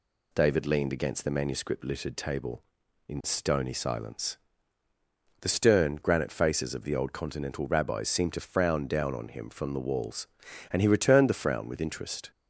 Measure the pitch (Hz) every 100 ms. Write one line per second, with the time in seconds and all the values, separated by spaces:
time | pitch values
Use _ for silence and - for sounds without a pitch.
0 | _ _ _ - 76 71 71 73 69 67
1 | 71 - 73 71 71 67 - - 65 69
2 | 71 60 - 69 62 58 _ _ _ _
3 | - 71 - - - 69 64 64 64 57
4 | 55 - - - _ _ _ _ _ _
5 | _ _ _ _ - - 117 101 76 76
6 | - 85 - - 80 78 62 64 67 71
7 | 67 - 78 73 69 67 69 80 73 53
8 | 55 - 87 80 - 92 87 80 67 76
9 | 71 62 57 - 55 - 71 69 64 65
10 | 55 - - _ - - - 90 104 104
11 | - 135 131 101 - 58 55 67 80 -
12 | - - - _